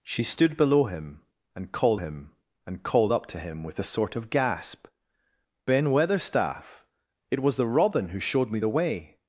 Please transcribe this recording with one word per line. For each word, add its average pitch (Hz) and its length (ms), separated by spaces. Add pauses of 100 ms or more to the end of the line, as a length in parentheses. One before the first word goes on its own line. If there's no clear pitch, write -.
She - 200
stood 156 340
below 143 280
him 78 360 (340)
and 92 160
called 110 300
him 78 360 (340)
and 92 160
called 113 300
up - 140
to 87 120
him 80 240
with 80 160
a 98 40
sort - 340
of 113 140
gasp. 127 560 (800)
"Ben 139 240
Weatherstaff, 143 960 (440)
it 135 100
was 135 160
the 123 100
robin 143 420
who 95 120
showed 127 300
me 110 100
the 107 100
way!" 113 500 (100)